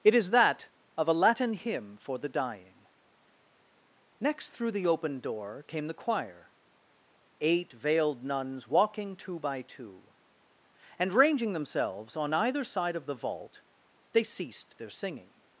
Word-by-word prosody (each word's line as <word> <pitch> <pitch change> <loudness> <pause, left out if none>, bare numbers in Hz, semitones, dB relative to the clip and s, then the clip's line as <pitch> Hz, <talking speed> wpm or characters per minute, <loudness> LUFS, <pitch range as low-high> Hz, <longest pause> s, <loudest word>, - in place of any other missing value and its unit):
It 215 +2 +9
is 210 -6 +4
that 240 -1 +6 0.3
of 160 -1 +1
a 165 - +6
Latin 230 +7 +5
hymn 130 - -5
for 130 +5 -6
the 145 - -5
dying. 105 -9 -5 1.3
Next 295 +3 -1
through 235 -1 -3
the 200 -4 -1
open 155 -5 +1
door 105 +2 -7
came 155 0 -5
the 165 - -5
choir, 115 - -4 0.9
eight 170 0 +2
veiled 150 +1 +1
nuns 135 -1 -4
walking 210 -2 +2
two 185 -2 -8
by 140 -4 -3
two, 110 -8 -16 0.8
and 180 +1 +1
ranging 265 -4 +6
themselves 110 - -3
on 155 -1 -2
either 250 - +2
side 180 -7 -2
of 170 - -5
the 145 - -4
vault 120 - -7 0.5
they - - +5
ceased - - -4
their - - -11
singing. - - -8
160 Hz, 145 wpm, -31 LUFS, 130-210 Hz, 1.3 s, It